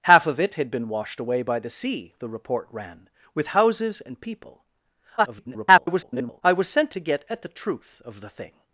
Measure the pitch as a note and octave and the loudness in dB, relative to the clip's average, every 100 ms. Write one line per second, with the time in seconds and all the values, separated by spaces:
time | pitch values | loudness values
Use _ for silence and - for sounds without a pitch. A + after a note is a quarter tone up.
0 | - F3 D#3 C3 G3 E3 C3 B2 A2+ G#2+ | 8 8 8 -2 -2 -2 -4 -4 -4 -6
1 | G#2+ - A#2+ B2 B2 A#2 A#2 - B3+ G3+ | -6 -8 -2 -2 0 -4 -2 -2 -2 -6
2 | F2 _ A#2 A2 - B2 - A2 F#2+ E2+ | -10 _ -12 -12 -4 -4 -4 -14 -14 -18
3 | _ _ _ - D3 G3 A3+ A3 A3 G#3 | _ _ _ -8 0 4 4 2 -4 -6
4 | - A#3+ A3+ G#3+ - - _ _ _ _ | -12 -14 -12 -14 -18 -20 _ _ _ _
5 | _ - G#3+ G#2 A#2+ A2+ G#2+ F#3 - F3+ | _ -2 -2 -2 -12 -6 6 6 6 -2
6 | - B2 A#2+ - F3+ F3+ F#3 D4 D#4 - | -2 -6 -6 0 2 2 2 2 0 -4
7 | D#3+ C#3+ - A3+ - - G#3+ - - - | -2 -4 -4 -10 -8 -8 -6 -6 -10 -20
8 | A#2+ G2+ G2+ - F#2 _ _ | -18 -16 -16 -14 -16 _ _